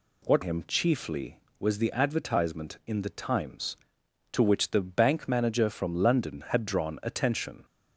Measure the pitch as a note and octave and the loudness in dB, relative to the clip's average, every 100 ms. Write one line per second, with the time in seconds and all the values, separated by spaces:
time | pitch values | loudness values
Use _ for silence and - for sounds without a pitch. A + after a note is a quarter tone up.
0 | _ _ - C#3+ F2+ E2+ - - E3+ D3+ | _ _ 2 2 2 -4 -2 0 0 0
1 | - D2+ B1+ - _ _ G#2 G#2 A2 - | -2 -6 -6 -12 _ _ 0 2 0 2
2 | C#3+ D#3 - A2+ E2+ D#2 D#2 - - G#2+ | 0 0 0 0 2 -2 -8 -10 -6 -4
3 | G2+ - - A#2+ C#2+ - - - _ _ | -4 -6 -2 -2 -2 -8 -10 -10 _ _
4 | _ _ _ - G#2+ G2+ - G#2 F#2 F2+ | _ _ _ 2 4 4 2 0 0 2
5 | A#2 D#3 - B2 A#2 A2+ G#2+ - F2+ E2+ | 2 2 -2 0 0 2 0 0 -4 2
6 | G#2 C3 D#2+ C#2+ - A#2+ G#2+ F#2+ D#2 D#2 | 4 4 0 -8 -2 -2 0 -2 -2 -4
7 | - - B2+ A2+ - A1+ - _ _ | -6 -2 -2 -2 -8 -12 -20 _ _